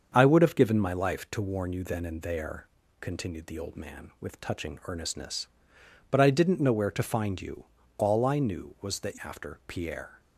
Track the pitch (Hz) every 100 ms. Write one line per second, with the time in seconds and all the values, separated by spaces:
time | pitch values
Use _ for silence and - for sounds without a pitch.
0 | _ 123 135 165 165 - 110 110 92 90
1 | 92 - - - 95 95 90 90 90 82
2 | 85 80 87 82 78 73 _ _ _ _
3 | - 87 95 80 80 - - - 78 71
4 | - _ 95 - - - 80 73 - 85
5 | 80 - 69 - - _ _ - - -
6 | _ 131 139 135 175 175 135 110 101 -
7 | - 117 104 90 76 - - _ _ -
8 | 104 107 127 147 127 80 73 - 98 -
9 | 104 - 76 - 76 - - - 82 69
10 | 67 - _